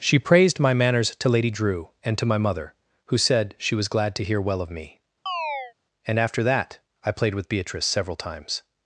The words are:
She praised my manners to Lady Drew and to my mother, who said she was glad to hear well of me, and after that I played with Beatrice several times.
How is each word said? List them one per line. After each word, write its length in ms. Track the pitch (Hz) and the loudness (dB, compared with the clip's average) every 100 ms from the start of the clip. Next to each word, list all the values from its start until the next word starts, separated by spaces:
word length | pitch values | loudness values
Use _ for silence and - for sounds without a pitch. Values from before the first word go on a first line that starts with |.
She 140 | - 147 | 4 2
praised 420 | - 175 185 - | 6 6 6 4
my 140 | 135 | 2
manners 420 | 123 123 123 110 - | 4 4 2 0 0
to 120 | 131 | 2
Lady 220 | 117 117 | 2 2
Drew 380 | 107 107 90 80 _ | 0 -2 -2 -8 _
and 140 | 120 110 | -4 -2
to 80 | |
my 140 | 117 107 | 0 2
mother, 340 | 107 85 76 _ _ _ | 0 -2 -8 _ _ _
who 140 | - 120 | -4 0
said 340 | - 123 104 - | 2 2 0 -6
she 160 | - | -4
was 120 | 110 101 | -2 0
glad 280 | 110 107 | 0 -2
to 80 | - | -4
hear 180 | 101 107 | -2 -2
well 180 | 98 95 | -2 -4
of 120 | 85 | -6
me, 280 | 82 76 _ _ _ 381 349 311 277 247 _ _ _ - | -10 -12 _ _ _ -8 -6 -6 -8 -10 _ _ _ -4
and 100 | 110 | -2
after 260 | 117 - | 0 0
that 360 | 117 131 92 - _ _ | 0 0 -2 -12 _ _
I 80 | 107 | -6
played 240 | - 113 98 | -2 -2 -2
with 140 | - | -4
Beatrice 360 | 104 90 85 - | -4 -4 -6 -4
several 300 | 104 90 85 | -4 -4 -8
times. 480 | 87 80 76 - _ _ | -10 -12 -10 -10 _ _